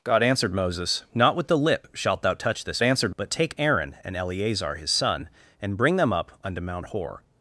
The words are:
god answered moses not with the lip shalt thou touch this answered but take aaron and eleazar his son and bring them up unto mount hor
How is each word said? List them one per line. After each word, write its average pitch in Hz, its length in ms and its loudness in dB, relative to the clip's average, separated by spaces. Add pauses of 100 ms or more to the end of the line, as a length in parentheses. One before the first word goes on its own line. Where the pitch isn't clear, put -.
god 113 200 4
answered 120 320 2
moses 90 480 -2 (100)
not 120 220 4
with 170 120 -4
the 165 100 2
lip 147 360 0
shalt 95 300 -2
thou 92 100 2
touch - 300 -4
this - 200 -4
answered 123 320 2
but 98 140 -8
take - 280 -2
aaron 113 440 0
and 92 140 -8
eleazar 92 580 -2
his 78 160 -8
son 92 400 -2 (300)
and 101 180 -4
bring 151 200 4
them 147 140 2
up 85 200 -2 (100)
unto 90 180 -6
mount 87 260 -6
hor 73 360 -8 (180)